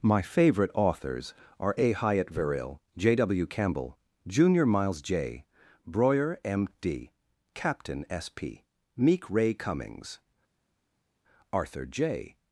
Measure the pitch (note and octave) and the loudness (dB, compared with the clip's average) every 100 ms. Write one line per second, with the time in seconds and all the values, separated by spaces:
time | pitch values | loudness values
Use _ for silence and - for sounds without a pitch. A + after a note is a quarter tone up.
0 | A2 G#2 F2+ - E3+ F#2+ G2 - G2 D#2 | 4 2 2 4 4 6 0 2 0 0
1 | C2+ B1 - - - _ F#2+ - B2 G#2 | -6 -8 -10 -18 -20 _ -4 2 0 2
2 | A2 G2+ F2 E2 D2+ C#2 B1+ C#2+ _ - | 0 0 -2 -2 -2 -2 -6 -12 _ 0
3 | G#2+ A#2 G#2 F#2+ E2+ - G2+ C#2+ B1+ - | 2 4 2 0 -2 -2 -2 -2 -6 -12
4 | _ _ F2 G#2 F3+ F3+ C3+ G2+ G2 D#2+ | _ _ -4 4 6 6 4 2 0 -4
5 | - F2 C2 A#1+ _ _ _ _ - G#2 | -4 -2 -2 -8 _ _ _ _ -6 0
6 | B2+ C#3 D3+ F3 G#2+ G2 G2+ _ F#2 C2 | 2 2 -2 -4 -4 -2 -2 _ -4 -4
7 | - _ _ _ _ - E3+ - - C#2 | -10 _ _ _ _ -6 -6 -6 -8 -8
8 | - F2 - - - G#1+ _ _ _ - | -6 -8 -8 -10 -10 -10 _ _ _ 0
9 | C3+ F3+ - G2+ A2+ A2 - D2+ G#1+ G1+ | 2 2 0 0 0 0 -6 -6 -8 -14
10 | - - _ _ _ _ _ _ _ _ | -18 -20 _ _ _ _ _ _ _ _
11 | _ _ _ _ _ G2 - C#2+ C2+ - | _ _ _ _ _ -4 -4 -8 -10 -4
12 | D#3 D#2+ - _ _ | -4 -4 -10 _ _